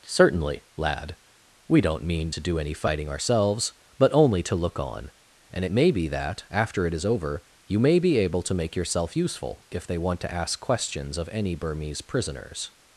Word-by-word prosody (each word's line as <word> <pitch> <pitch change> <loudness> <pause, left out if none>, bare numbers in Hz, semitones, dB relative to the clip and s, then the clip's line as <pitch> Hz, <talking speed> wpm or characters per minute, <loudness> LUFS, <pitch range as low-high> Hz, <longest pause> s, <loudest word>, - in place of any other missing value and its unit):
"Certainly, 75 -5 +4
lad. - - -3 0.5
We - - +7
don't 80 -1 0
mean 80 -1 -2
to 75 - -4
do 85 +2 -2
any 75 -1 -3
fighting 75 -1 -2
ourselves, 100 +8 +2 0.2
but 135 0 +6
only 135 - +6
to 90 - -1
look 85 -1 -2
on; - - -7 0.4
and 90 - -4
it 95 0 -2
may 155 - +6
be 85 - 0
that, 75 - -5
after 100 -2 0
it 85 - -2
is 80 +3 -3
over, 75 -11 -1 0.2
you 100 +3 0
may 150 +8 +7
be 180 -1 +4
able 90 -1 +2
to 90 +3 -2
make 80 -2 -3
yourself 85 - -1
useful, 170 +1 -3
if - - -7
they 90 -2 -4
want 90 +1 -1
to - - -6
ask 85 -1 -2
questions 70 +3 -2
of 85 0 -5
any 100 -4 -3
Burmese 75 -3 -6
prisoners." - - -5
85 Hz, 195 wpm, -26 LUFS, 80-105 Hz, 0.5 s, We